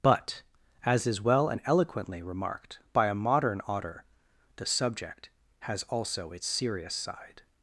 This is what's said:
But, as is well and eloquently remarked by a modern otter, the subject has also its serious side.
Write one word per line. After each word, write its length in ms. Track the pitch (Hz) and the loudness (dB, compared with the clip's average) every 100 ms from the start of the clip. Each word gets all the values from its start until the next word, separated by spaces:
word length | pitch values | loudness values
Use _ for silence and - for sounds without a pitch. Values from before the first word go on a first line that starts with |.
But, 400 | 139 120 - - - _ _ _ | 8 6 2 -12 -16 _ _ _
as 220 | - 123 | 2 2
is 160 | 123 101 | 2 2
well 300 | 107 131 156 | 4 4 4
and 120 | - | -2
eloquently 580 | - 170 170 - - 87 | 2 2 2 -2 -8 -8
remarked 560 | 87 92 95 - - - _ | -8 -4 -4 -6 -12 -20 _
by 140 | - 107 | 2 4
a 80 | |
modern 460 | 101 110 143 139 98 - | 2 2 4 2 -2 -4
otter, 380 | 101 90 - _ _ _ _ _ | -4 -6 -12 _ _ _ _ _
the 120 | - - | -10 -4
subject 640 | - 123 110 82 - - _ _ _ | 0 0 -2 -10 -14 -20 _ _ _
has 220 | - 104 | -6 -6
also 460 | - 117 110 - 82 | -4 -4 -4 -6 -8
its 160 | 87 - | -8 -6
serious 480 | - 123 98 80 | -2 -2 -4 -6
side. 480 | - - - - - _ _ | -8 -8 -10 -14 -20 _ _